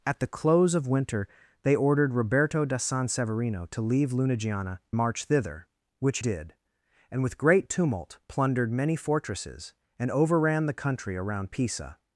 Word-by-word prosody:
At 140 +1 -1
the 130 - -1
close 170 +5 +4
of 165 -7 0
winter 125 -6 -1 0.4
they 140 +1 +5
ordered 145 -1 +3
Roberto 145 +6 +2
da 130 -2 -2
San 130 +2 -1
Severino 110 -6 -2
to 115 - -7
leave 130 +5 +1
Lunigiana 110 -7 -2 0.2
march 115 -1 0
thither, 95 - -1 0.3
which 135 -1 +1
did, 95 -10 -4 0.6
and 130 +2 -2
with 125 - -2
great 170 +7 +5
tumult 165 -9 -1
plundered 125 -4 0
many 140 +6 0
fortresses, 150 - -4 0.2
and 125 +1 -2
overran 155 +1 +3
the 145 - -1
country 130 -9 -4
around 95 0 -5
Pisa. 120 0 -4
130 Hz, 155 wpm, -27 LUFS, 110-145 Hz, 0.6 s, they